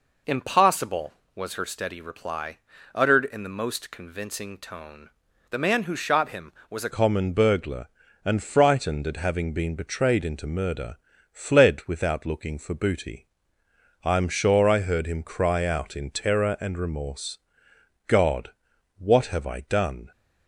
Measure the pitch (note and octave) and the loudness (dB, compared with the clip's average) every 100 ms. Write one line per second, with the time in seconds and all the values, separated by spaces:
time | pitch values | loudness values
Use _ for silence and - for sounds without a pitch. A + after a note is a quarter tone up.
0 | _ _ - C3+ - F3+ F#3+ - A2+ F2+ | _ _ -6 -6 0 4 4 2 -4 -6
1 | D2+ _ _ - F#2 - F#2 - F#2 F2 | -8 _ _ -10 -8 -6 -8 -6 -8 -8
2 | E2 - F2 D#2+ D#2 D#2+ _ - - - | -14 -12 -8 -8 -8 -14 _ -20 -12 0
3 | C3+ C3+ C3 A2 F#2+ G2 A#2 - - - | 4 4 2 -8 -10 -6 -6 -6 -12 -18
4 | E2+ F2+ G#2 - G2+ F#2+ - F2 D#2 D2+ | -14 -12 -10 -10 -12 -14 -16 -16 -16 -18
5 | D2+ _ _ _ _ B2 E3 A#3 F3 - | -20 _ _ _ _ -4 0 0 -2 -6
6 | - D3+ D3+ G2+ D#2 _ _ G#2+ A2 - | 0 0 0 -8 -14 _ _ -8 -6 2
7 | A2 G2+ F#2 F2 A2 G2 - B1 - _ | 2 4 2 4 4 4 -2 -10 -12 _
8 | _ _ G2 G#2+ - C#3+ C#3+ C#3 - D2+ | _ _ -2 -2 2 6 6 4 -2 -4
9 | D2+ D2+ F2+ F2 E2 D#2+ E2 D#2+ E2 - | -4 -4 -4 -2 -4 -2 -4 -4 -8 -2
10 | C3 A#2 E2 D2+ D2 F2 F#2 D#2 A#1+ - | 2 2 0 -6 -6 -4 -4 -4 -8 -12
11 | _ _ _ - - C#3+ B2 C#2+ - E2+ | _ _ _ -18 4 8 8 6 -6 -2
12 | F2 D#2 D#2+ D#2 D#2+ D2+ - D#2+ G2+ F2 | -2 -2 -4 -4 -4 -8 -6 -2 -2 -2
13 | - A1+ _ _ _ _ _ _ _ _ | -8 -14 _ _ _ _ _ _ _ _
14 | - F2+ F2+ - G#2 G2+ G#2 G#2+ F#2 E2+ | 0 0 0 0 4 6 6 4 2 -2
15 | D#2+ E2 D#2+ - F2 F2 F2 D#2 - - | -2 -6 -8 -2 0 2 0 -2 -4 -10
16 | C#2+ - G#2+ G#2 G#2 - G2 F2 F2 D2+ | -8 -4 0 2 0 -2 -6 -4 -4 -4
17 | C#2 C2+ - - _ _ _ _ _ _ | -6 -8 -12 -14 _ _ _ _ _ _
18 | - G#2 E2+ B1+ - _ _ _ _ _ | 2 4 4 0 -8 _ _ _ _ _
19 | F#2 B2 - F2 C2 B1 - G2+ F2 B1+ | 4 4 4 -6 -6 -10 -2 0 0 -6
20 | A#1 _ _ _ | -16 _ _ _